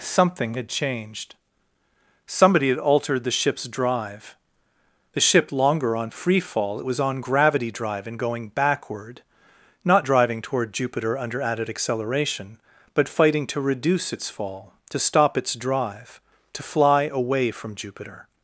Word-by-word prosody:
Something 175 -11 +1
had 125 -3 -6
changed. 115 -6 -5 0.9
Somebody 175 -8 +5
had 125 - +1
altered 140 -3 +2
the 125 - -2
ship's 130 +2 0
drive. 120 -4 -4 0.8
The - - -2
ship - - +6
longer 135 -3 +1
on 115 0 -4
free 180 +10 +1
fall; 110 - -4
it - - -9
was 130 +1 -3
on 135 -1 -1
gravity 135 -1 +2
drive 105 -3 -6
and 115 0 -9
going 115 -2 -5
backward! 120 -4 -2 0.6
Not 185 -1 +5
driving 120 -4 +3
toward 115 -2 -4
Jupiter 120 -1 -3
under 125 0 -5
added 115 -3 -3
acceleration, 115 -1 -3 0.4
but 145 -2 +2
fighting 150 -3 +3
to 145 - -4
reduce 150 +7 0
its - - -6
fall, 95 -2 -10 0.2
to - - -4
stop 150 -2 +4
its 130 - -1
drive, 125 -3 -5 0.3
to - - -9
fly 145 -1 +4
away 130 -3 -1
from 110 0 -11
Jupiter! 100 -1 -13
125 Hz, 145 wpm, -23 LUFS, 115-145 Hz, 0.9 s, ship